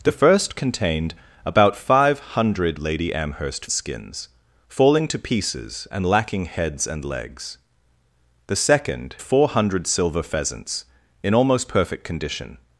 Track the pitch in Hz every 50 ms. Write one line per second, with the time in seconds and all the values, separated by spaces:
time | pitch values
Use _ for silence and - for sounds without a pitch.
0 | - 170 - - 139 160 190 202 - - - - 143 131 113 - 107 85 80 78
1 | 80 80 78 - - - _ _ - - 87 110 104 101 - - - - 131 135
2 | 143 143 143 - - - - 117 113 110 98 90 87 82 78 76 73 78 80 80
3 | 85 82 - 78 78 73 71 - 78 69 67 - - - - - - 76 65 57
4 | 52 50 - - - _ _ _ _ _ _ _ _ _ - - 135 139 147 156
5 | 160 151 - 117 - - 127 107 - - - 64 57 55 - - - - - 98
6 | 92 90 98 107 110 - - 98 90 82 - - 85 80 73 65 - - 80 76
7 | 69 69 67 62 60 57 58 - - - - _ _ _ _ _ _ _ _ _
8 | _ _ _ _ _ _ _ _ _ - 98 - - - 147 143 - - 69 62
9 | 62 67 - - - - 131 135 147 139 - 123 107 101 92 92 82 - - -
10 | 90 85 76 85 78 - - 78 71 - 62 53 50 - - - - _ _ _
11 | _ _ _ _ - 98 107 117 131 135 127 123 - - - 104 87 - - -
12 | _ - 85 78 76 71 - - 67 65 69 - _ _ _